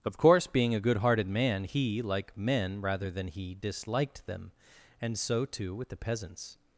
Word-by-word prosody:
Of 110 -3 -5
course, 175 +3 +8
being 120 -6 +2
a 110 - +1
good 120 +2 +2
hearted 110 -1 +3
man, 100 -1 +1
he 120 +1 -1
like 100 -4 -4
men 100 -3 -1
rather 95 0 -2
than 95 +1 -6
he 90 -1 -10
disliked 120 +7 -3
them, - - -10 0.5
and 115 -3 -4
so 120 +4 +1
too 95 -8 -7
with 125 +3 -8
the - - -11
peasants. 110 -6 -7
110 Hz, 185 wpm, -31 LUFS, 95-120 Hz, 0.5 s, course